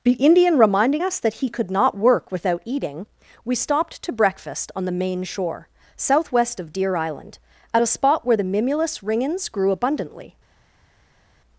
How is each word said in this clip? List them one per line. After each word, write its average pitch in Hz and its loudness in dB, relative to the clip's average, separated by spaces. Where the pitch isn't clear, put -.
The 247 4
Indian 339 6
reminding 240 4
us 370 -2
that 220 -2
he 262 -4
could 190 -4
not 196 0
work 214 2
without 175 -2
eating, 190 -6
we 247 -2
stopped - -4
to 330 -6
breakfast 196 -2
on 185 -2
the 180 -2
main 185 -2
shore, 170 -6
southwest 240 0
of 156 -10
Deer 190 -2
Island, 151 -6
at 233 4
a 240 2
spot 277 0
where 240 4
the 202 0
Mimulus 247 -2
ringens 254 -2
grew 196 0
abundantly. 202 -4